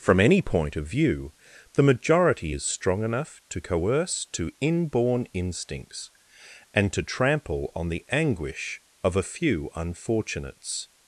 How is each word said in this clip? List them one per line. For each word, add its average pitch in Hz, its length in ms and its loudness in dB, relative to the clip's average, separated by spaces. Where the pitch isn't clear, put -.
From 92 180 6
any 160 220 6
point 78 340 0
of 76 120 -4
view, 82 460 0
the 139 100 4
majority 139 720 4
is 71 120 -6
strong 95 380 0
enough 117 460 -4
to - 120 -8
coerce 110 680 -2
to 82 300 -6
inborn 127 720 0
instincts - 800 -8
and 101 200 2
to 90 100 -2
trample 127 720 -2
on 85 140 -4
the 82 200 -6
anguish 127 720 -4
of 92 140 2
a 92 100 2
few 85 480 -2
unfortunates. 85 1120 -6